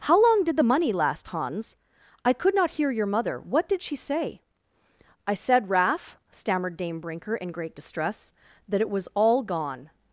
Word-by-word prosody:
How 340 +7 +6
long 450 -3 +6
did 330 -2 -1
the 310 - +5
money 255 +1 +3
last, 160 -3 0
Hans? 165 - -3 0.5
I 250 - +5
could 370 +10 +1
not 365 -4 +3
hear 295 -2 -1
your 220 -5 -1
mother. 215 +4 -2
What 315 +7 0
did 390 -3 -1
she 290 - -3
say?" 295 +4 -2 0.9
"I 205 - +1
said, 250 +1 +5
Raff," 185 - +1
stammered 185 -4 -2
Dame 170 -3 -6
Brinker 170 +6 -6
in 180 -5 -6
great 165 -1 -8
distress, - - -3 0.4
"that 200 0 0
it 220 - +1
was 195 -2 -2
all 225 +5 +3
gone." 155 - -6
215 Hz, 185 wpm, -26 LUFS, 180-290 Hz, 0.9 s, How